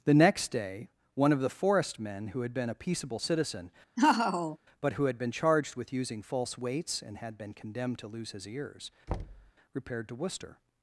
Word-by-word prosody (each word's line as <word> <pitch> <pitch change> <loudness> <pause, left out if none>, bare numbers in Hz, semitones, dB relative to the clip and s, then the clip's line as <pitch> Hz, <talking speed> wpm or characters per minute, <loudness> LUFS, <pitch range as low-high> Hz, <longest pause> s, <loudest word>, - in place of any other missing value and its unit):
The 145 - +6
next 170 +7 +8
day 100 -6 -5 0.2
one 145 +2 +6
of 140 - +1
the 130 - +2
forest 190 -9 +2
men 105 0 -7
who 125 - -4
had 120 0 -4
been 125 -2 -1
a 115 - -5
peaceable 145 -10 -3
citizen, 125 - -1 1.1
but 145 -1 +1
who 145 - 0
had 130 -4 +1
been 125 -1 -2
charged 155 +1 +3
with 120 0 -8
using 125 -4 -3
false 125 +4 -3
weights 125 +7 -2
and 105 -1 -13
had 115 -1 -10
been 105 -1 -11
condemned 120 +3 -6
to 110 - -11
lose 115 0 -9
his 100 -2 -11
ears, 140 +7 -9 0.8
repaired 120 -4 -6
to - - -8
Worcester. 175 +8 -6
125 Hz, 190 wpm, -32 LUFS, 110-145 Hz, 1.1 s, next